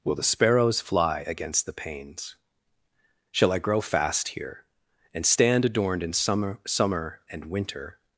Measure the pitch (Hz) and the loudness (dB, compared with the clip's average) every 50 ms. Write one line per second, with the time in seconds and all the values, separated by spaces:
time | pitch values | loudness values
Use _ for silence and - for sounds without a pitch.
0 | _ 76 76 71 - - - - 120 110 120 123 120 117 113 - - - 98 87 | _ -2 -2 0 0 -2 2 4 4 4 6 4 4 2 2 0 -2 0 2 2
1 | 85 80 78 76 82 85 82 - 80 78 78 - - - - - - 80 76 71 | 4 2 0 -2 -4 -6 -6 -6 -6 -4 -4 -4 -4 -4 -10 -10 -10 -10 -10 -10
2 | 71 71 - - - - - _ _ _ _ _ _ _ _ _ _ _ _ _ | -12 -14 -14 -14 -14 -14 -16 _ _ _ _ _ _ _ _ _ _ _ _ _
3 | _ _ _ _ _ _ - - - 92 92 92 - 104 107 110 - - - 78 | _ _ _ _ _ _ 2 4 4 4 4 0 0 0 0 0 0 0 0 0
4 | 73 78 - - - - - - 73 65 - - _ _ _ _ _ _ _ _ | 0 0 -2 -2 -4 -4 -8 -10 -10 -10 -12 -16 _ _ _ _ _ _ _ _
5 | _ _ _ 85 82 - - - 123 120 123 123 123 120 107 113 101 95 92 87 | _ _ _ -2 0 0 4 6 6 6 6 4 2 2 2 0 0 0 0 -2
6 | 85 82 85 - - - 117 107 104 98 98 - _ - - - 110 98 95 85 | -2 -2 -2 -2 0 0 0 0 0 -2 -6 -8 _ -6 0 2 2 2 2 -2
7 | 80 78 - - _ - - 80 76 78 90 101 101 - - 71 69 - - _ | -4 -6 -10 -14 _ -14 -12 -12 -8 -6 -4 -4 -4 -4 -8 -10 -12 -12 -16 _
8 | _ _ _ | _ _ _